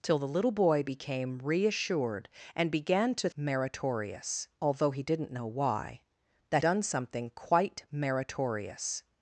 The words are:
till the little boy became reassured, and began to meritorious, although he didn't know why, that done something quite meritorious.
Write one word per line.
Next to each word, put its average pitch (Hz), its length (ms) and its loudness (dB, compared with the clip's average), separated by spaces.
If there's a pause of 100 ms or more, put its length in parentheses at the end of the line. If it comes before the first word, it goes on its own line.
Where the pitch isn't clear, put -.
till 156 180 2
the 139 80 -2
little 190 240 2
boy 170 320 4
became 131 560 -4
reassured, 156 880 0 (280)
and 165 160 2
began 180 440 2
to - 200 -2
meritorious, 131 1120 -2 (120)
although 147 300 2
he 135 140 -4
didn't 160 280 -2
know 120 140 -6
why, 117 560 -2 (480)
that 147 140 4
done 170 220 4
something 123 500 -4
quite - 600 2
meritorious. 131 1120 -2 (180)